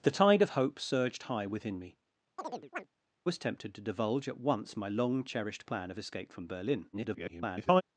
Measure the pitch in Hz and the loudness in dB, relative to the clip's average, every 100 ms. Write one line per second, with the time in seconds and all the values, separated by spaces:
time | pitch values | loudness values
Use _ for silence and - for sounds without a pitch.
0 | - - 202 202 202 143 131 - - 135 | 2 6 8 8 6 4 0 0 0 2
1 | 127 - - 117 101 107 110 92 90 _ | 2 -2 -4 -2 -2 -4 -4 -6 -8 _
2 | _ _ _ - 311 247 - 349 - _ | _ _ _ -12 -8 -8 -8 -12 -12 _
3 | _ _ 180 - 120 - 107 101 104 104 | _ _ -4 -2 -4 -4 -10 -6 -6 0
4 | 110 131 131 - 127 113 110 - 101 104 | 2 0 -2 -2 0 0 -2 -6 -2 0
5 | 123 131 123 120 104 - - 110 92 95 | 2 0 -2 -4 -4 -8 -6 -6 -4 -8
6 | - 95 92 - 87 92 101 147 - 101 | -8 -8 -10 -12 -8 -6 -2 -2 -2 -6
7 | 113 101 85 85 107 92 - 185 - | -4 -4 -6 -6 -6 -2 4 4 4